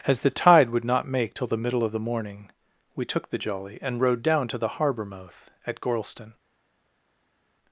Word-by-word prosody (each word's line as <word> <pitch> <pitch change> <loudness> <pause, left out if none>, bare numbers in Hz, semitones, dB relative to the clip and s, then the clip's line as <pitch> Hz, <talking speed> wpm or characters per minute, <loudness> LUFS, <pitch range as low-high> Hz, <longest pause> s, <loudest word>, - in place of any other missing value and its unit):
As 135 -3 +4
the 140 - +2
tide 165 -9 +7
would 120 0 -1
not 125 +3 0
make 130 -4 -2
till 125 - -4
the 115 - -2
middle 120 +1 -1
of 110 - -1
the 110 - -4
morning, 105 -3 -6 0.5
we - - -4
took - - -3
the - - -3
jolly 100 -1 -7
and 125 -3 -4
rowed 125 -2 +1
down 155 -5 +2
to 115 - -5
the 115 - -1
harbour 140 -8 0
mouth 95 -3 -16 0.2
at - - -6
Gorleston. 115 -2 -5
120 Hz, 195 wpm, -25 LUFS, 110-125 Hz, 0.5 s, tide